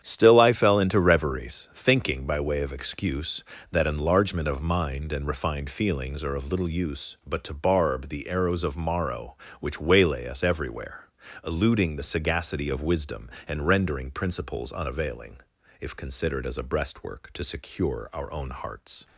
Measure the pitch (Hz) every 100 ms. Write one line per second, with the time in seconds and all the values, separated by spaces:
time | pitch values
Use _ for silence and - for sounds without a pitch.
0 | - - 113 117 120 117 107 101 95 101
1 | 87 85 78 64 60 - - - - 135
2 | - 67 67 76 71 73 71 67 - -
3 | 98 69 76 - - - - 85 78 76
4 | 76 92 104 87 76 69 80 87 76 69
5 | 76 73 71 - - 71 71 - 104 71
6 | 65 73 71 69 69 92 87 82 82 71
7 | - - - 78 - 73 92 95 78 65
8 | 71 78 - 90 90 87 82 69 82 87
9 | 73 58 58 - - - 76 - 76 95
10 | 85 64 62 65 87 82 67 57 - -
11 | - _ - - - 82 113 110 85 73
12 | - 82 78 82 - 73 71 67 76 85
13 | 71 55 58 - - 76 73 98 90 69
14 | 65 - 92 - 71 58 60 - 71 67
15 | 73 58 55 - _ _ _ _ - -
16 | 69 - 80 67 62 64 64 73 69 -
17 | 50 50 - - - - - - 85 58
18 | 55 78 69 78 67 - 58 52 - -
19 | -